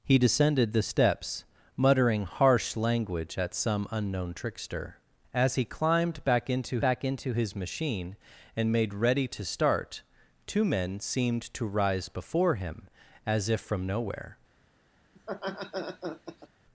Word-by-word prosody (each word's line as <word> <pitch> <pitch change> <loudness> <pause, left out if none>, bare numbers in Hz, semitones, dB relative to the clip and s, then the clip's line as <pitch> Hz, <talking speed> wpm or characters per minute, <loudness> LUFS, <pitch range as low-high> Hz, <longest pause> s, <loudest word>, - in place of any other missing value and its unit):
He 135 - +7
descended 125 -1 +4
the 110 -2 +3
steps, - - +1 0.3
muttering 130 -5 +5
harsh 125 +6 +4
language 110 -8 -1
at 90 -2 -2
some 105 -3 0
unknown 95 -5 -3
trickster. 85 - -7 0.4
As 125 +1 +3
he 130 - +1
climbed 165 +4 +1
back 125 -1 +2
into 125 -1 -1
back 130 0 +1
into 135 -1 -2
his 115 -3 -1
machine 100 - -4 0.4
and 115 0 +1
made 110 -3 +2
ready 125 +5 +2
to 105 - -8
start, - - 0 0.4
two 210 +1 +1
men 95 - -1
seemed 120 0 -1
to 120 - -3
rise 100 -3 0
before 165 - 0
him, 90 -5 -8 0.4
as 110 0 0
if 110 - +2
from 95 -3 -4
nowhere. 100 +2 -5
115 Hz, 130 wpm, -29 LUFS, 100-130 Hz, 0.4 s, He